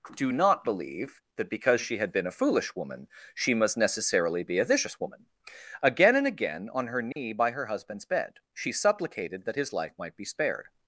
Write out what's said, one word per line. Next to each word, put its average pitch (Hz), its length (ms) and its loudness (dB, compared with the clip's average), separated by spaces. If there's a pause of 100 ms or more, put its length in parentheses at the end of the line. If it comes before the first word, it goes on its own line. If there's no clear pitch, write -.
(140)
Do 131 160 0
not 170 340 4
believe 92 580 -4 (140)
that 101 140 -4
because 117 320 4
she 117 160 -4
had 101 140 -2
been 92 160 0
a 92 40 -2
foolish 170 440 0
woman 69 320 -10 (280)
she - 180 0
must 110 240 2
necessarily 87 640 2
be 90 160 0
a 110 60 4
vicious - 340 0
woman. - 260 -10 (580)
Again 185 320 6
and 277 100 2
again, 101 480 -4
on 127 140 -2
her 123 140 -4
knee 117 320 -6
by 117 180 2
her 131 160 -8
husband's 104 380 -8
bed, - 340 -2 (140)
she - 180 -6
supplicated 117 720 -2
that 110 100 -4
his 139 180 -4
life 80 260 -4
might 85 180 -10
be 101 80 -12
spared. - 440 -4 (200)